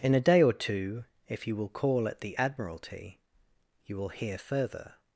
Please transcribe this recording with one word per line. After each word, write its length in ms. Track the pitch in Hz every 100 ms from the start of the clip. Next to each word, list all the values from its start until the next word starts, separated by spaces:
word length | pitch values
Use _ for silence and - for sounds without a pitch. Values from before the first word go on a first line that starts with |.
In 140 | 135
a 40 | 135
day 220 | 127 180
or 100 | 143
two, 540 | - - 98 95 117 - _ _
if 180 | 113
you 100 | -
will 140 | 107 104
call 380 | - 139 127 110
at 140 | -
the 140 | 104
Admiralty, 840 | 90 131 139 95 85 - 98 92 - _ _ _ _ _ _
you 120 | - 98
will 140 | 98
hear 280 | - 110 95
further." 600 | - 139 123 82 - _ _